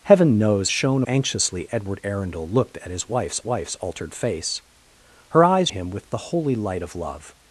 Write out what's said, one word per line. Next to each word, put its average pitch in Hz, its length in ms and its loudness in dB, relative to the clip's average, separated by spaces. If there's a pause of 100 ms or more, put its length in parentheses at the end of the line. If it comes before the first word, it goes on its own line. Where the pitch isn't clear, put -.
Heaven 170 360 8
knows 104 320 2
shone 135 380 0
anxiously 123 640 -2
Edward 98 320 -4
Arundel 92 440 -4
looked 117 300 0
at 87 120 -12
his 90 180 -8
wife's 107 360 -4
wife's 107 320 -4
altered 85 380 -8
face. - 480 -6 (680)
Her 160 140 6
eyes 185 260 4
him 90 240 -6
with 95 200 -10
the - 200 -8
holy 156 240 0
light 95 300 -2
of 87 100 -12
love. 80 400 -10 (160)